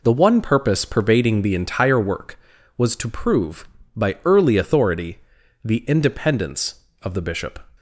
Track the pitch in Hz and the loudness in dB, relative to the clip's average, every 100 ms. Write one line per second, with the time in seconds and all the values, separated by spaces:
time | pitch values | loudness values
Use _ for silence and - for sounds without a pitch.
0 | 117 123 196 233 - 139 117 95 - - | 2 4 4 2 2 0 2 -2 -2 -2
1 | 104 117 120 107 101 90 92 - 135 127 | 2 2 2 0 0 -2 -4 0 2 2
2 | 98 90 - - _ _ _ - 123 - | 0 -6 -8 -20 _ _ _ -2 -2 -2
3 | 117 - 240 170 80 - - - - - | -8 -4 0 0 0 -8 -20 -20 -16 -4
4 | 101 - 170 196 160 101 85 151 107 85 | -4 -2 2 4 4 2 2 2 2 0
5 | 85 - _ _ _ _ 110 113 - 151 | -6 -12 _ _ _ _ -4 -4 0 0
6 | 143 - - 120 80 69 - - _ _ | 0 0 -2 -2 -4 -6 -8 -10 _ _
7 | 95 92 85 85 - - - _ | -8 -6 -6 -8 -10 -14 -20 _